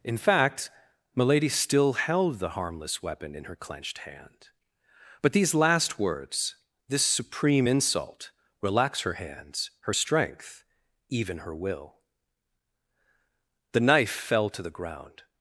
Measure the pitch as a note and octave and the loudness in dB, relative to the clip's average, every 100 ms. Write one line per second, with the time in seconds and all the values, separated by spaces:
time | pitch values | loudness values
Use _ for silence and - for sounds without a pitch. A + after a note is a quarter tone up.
0 | - A#2 - F#3 C3+ - - - _ _ | -4 0 2 4 2 0 -12 -14 _ _
1 | _ - B2+ D3 D3+ - - C#3 C#3 A#2+ | _ 0 4 4 2 -2 2 4 4 0
2 | - F3 F3+ A2+ F2 F#2+ F2 E2 D2+ - | 0 0 0 -2 -6 -4 -6 -6 -8 -6
3 | F2 D2+ D#2 D2 D2+ E2+ - C#2+ - - | -6 -8 -10 -12 -12 -14 -12 -10 -10 -12
4 | - C#2 - _ - _ _ _ _ _ | -14 -16 -20 _ -20 _ _ _ _ _
5 | - - C#3+ G3+ F#3+ D3+ D#3 E3+ - - | -20 0 2 4 4 4 4 4 0 0
6 | G2 C#2+ C2+ - - - _ _ _ C#3 | 0 0 -6 -6 -6 -8 _ _ _ -2
7 | - - A#2+ - D3 C#3+ B2 C#3 - F2+ | 0 0 -4 0 4 4 4 4 2 -2
8 | C#2 - - _ _ _ G2 G#2+ C3+ - | -6 -16 -20 _ _ _ 0 2 2 -2
9 | F#2+ F2 E2+ C#2+ D2 - - _ - G2+ | -6 -6 -10 -12 -12 -10 -10 _ -4 -4
10 | - D#3 F2 - - - _ _ _ _ | 0 0 0 -6 -18 -20 _ _ _ _
11 | _ B2+ G2 E2+ E2 D#2+ F#2+ D#2 D2 _ | _ -4 -4 -6 -10 -6 -6 -6 -10 _
12 | _ _ _ _ _ _ _ _ _ _ | _ _ _ _ _ _ _ _ _ _
13 | _ _ _ _ _ _ _ A#2+ A#2+ D3+ | _ _ _ _ _ _ _ 2 6 6
14 | A2+ - - A2 G#2 - E2+ E2 E2+ D2 | 4 -4 0 2 2 -4 -10 -8 -10 -10
15 | C#2 - _ _ | -16 -20 _ _